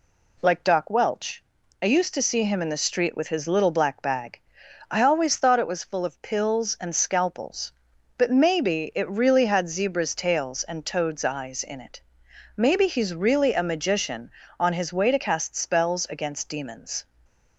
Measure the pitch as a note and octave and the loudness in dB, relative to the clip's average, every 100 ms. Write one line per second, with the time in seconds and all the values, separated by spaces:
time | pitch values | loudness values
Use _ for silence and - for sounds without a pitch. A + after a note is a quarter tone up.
0 | _ _ _ _ F3+ F3 - D#3+ - A3 | _ _ _ _ 0 2 2 2 2 2
1 | F#3 - - - _ _ _ _ G3 D4 | 2 0 -10 -14 _ _ _ _ 2 2
2 | F#4 C#4+ - F#3+ G#3 G3 E3 D3+ - - | 2 -2 0 0 0 0 -2 -2 -4 -2
3 | F3 - D#3 D#3+ D3+ F#3+ F#3+ D#3+ D3 - | -2 -2 -4 -4 0 2 4 2 0 0
4 | C#3 C3 A#2+ - _ _ - - - G#3 | -4 -4 -6 -18 _ _ -20 -20 -4 2
5 | C4 D#4 D#4+ - B3+ B3 G3+ F3 - F#3+ | 4 4 0 2 4 4 2 -4 -6 -4
6 | F3 _ - G#3 G#3+ A3+ A3 - F3 E3 | -4 _ -6 -2 0 0 -2 -6 -4 -4
7 | - F#3 F3+ - D2 - - _ _ _ | 0 0 0 -4 -14 -12 -14 _ _ _
8 | _ - B3 B3+ D#4+ F#4 G#3+ D#3+ D#3 G3 | _ -2 2 4 4 4 0 -2 -4 -4
9 | F3+ G3+ B3+ C4 A#3 G3+ F3 E3 G3 F3 | -4 2 4 4 4 2 0 -4 -2 -2
10 | D#3+ - F3+ E3 C3 C3 - E3 D3+ F#3 | -4 -2 0 0 -2 -8 -8 -8 -4 -2
11 | E3 D#3 C#3 C#3 C3 C3 - C3+ A#2+ - | -2 -2 -4 -4 -8 -10 -10 -12 -14 -20
12 | _ _ _ - - - A#3+ F#4+ F#4+ C4 | _ _ _ -20 -16 0 2 4 2 2
13 | G3+ E3 G3+ C#4+ C#4 F#3 F3 D#3+ F3+ G3+ | -2 0 2 4 4 2 -2 -2 0 -2
14 | - A#2 A#2 - - - F3 F3 E3+ F3 | -2 -8 -12 -20 -20 -2 0 0 -4 0
15 | G#3+ C4+ - D#3+ - - - E3+ E3+ F3+ | 2 2 0 -2 -2 -8 0 2 2 -2
16 | - D#3 D3+ D3 - D3+ C3 A2+ - - | -6 -6 -6 -6 -8 -8 -10 -12 -10 -10
17 | - _ _ _ _ | -10 _ _ _ _